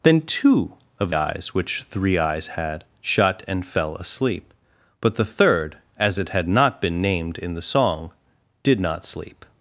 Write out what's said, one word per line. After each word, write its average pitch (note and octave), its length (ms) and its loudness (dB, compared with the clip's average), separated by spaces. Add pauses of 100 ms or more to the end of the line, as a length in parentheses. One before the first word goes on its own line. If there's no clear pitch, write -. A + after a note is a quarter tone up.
Then D#3+ 180 6
two D#3+ 520 2 (260)
of F2 140 -2
eyes D#2 400 -4
which - 300 -4
Three F#2+ 340 0
eyes D#2+ 320 -2
had, D#2 360 -8 (160)
shut - 460 0
and F#2 180 -4
fell D#2 300 -2
asleep, F2+ 580 -4 (480)
but A2+ 140 0
the A2+ 100 0
third, F2+ 520 2 (200)
as G2+ 220 0
it F#2 100 -4
had F2 180 -2
not A#2+ 340 2
been F2 200 -2
named E2+ 380 -2
in F2 160 -6
the E2 60 -6
song, E2+ 500 -2 (520)
did C3 160 4
not E2 260 -4
sleep. - 400 -10 (160)